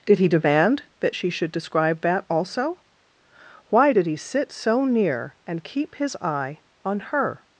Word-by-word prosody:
Did 205 -2 +6
he 185 - +6
demand 165 - +4 0.2
that - - 0
she 180 - -2
should 175 -1 -3
describe 160 0 0
that 175 +3 +1
also? 205 - -2 0.9
Why 265 +6 +6
did 180 - +3
he 155 -1 -2
sit 270 - -3
so 240 +4 +1
near 205 - 0
and 165 -2 -6
keep 290 +4 -5
his 285 -2 -3
eye 140 0 -4 0.2
on 200 +1 -2
her? 280 +6 -2
185 Hz, 165 wpm, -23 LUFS, 160-260 Hz, 0.9 s, Did